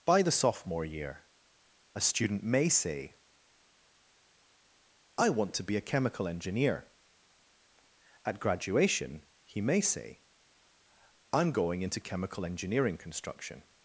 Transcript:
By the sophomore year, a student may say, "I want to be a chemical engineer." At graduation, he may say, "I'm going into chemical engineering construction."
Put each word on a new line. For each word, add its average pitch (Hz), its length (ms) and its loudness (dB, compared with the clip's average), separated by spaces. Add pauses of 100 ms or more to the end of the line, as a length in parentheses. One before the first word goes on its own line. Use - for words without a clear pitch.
By 190 200 6
the 170 80 4
sophomore 90 540 0
year, 78 420 -6 (640)
a 107 80 -6
student 104 420 0
may 131 260 2
say, 71 440 0 (2000)
"I 233 100 4
want 107 280 0
to 101 80 -4
be 104 120 0
a 101 120 -2
chemical 127 380 0
engineer." 92 640 -2 (1300)
At 101 160 -4
graduation, 95 840 0 (180)
he - 160 -8
may 151 220 2
say, - 400 -4 (1120)
"I'm 165 180 4
going 90 300 2
into 92 180 -4
chemical 92 460 -4
engineering 92 520 -2
construction." - 680 -12 (200)